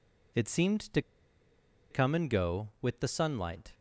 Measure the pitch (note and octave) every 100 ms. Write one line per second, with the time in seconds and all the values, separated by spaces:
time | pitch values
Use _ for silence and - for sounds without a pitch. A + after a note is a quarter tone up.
0 | _ _ _ A#2+ A2+ - F3+ G#3 - D#3
1 | - _ _ _ _ _ _ _ _ -
2 | C3 E3 D#3 G#2+ F2 F2+ G#2+ _ B2 -
3 | C3 - D#3+ C3 F2 F2+ - -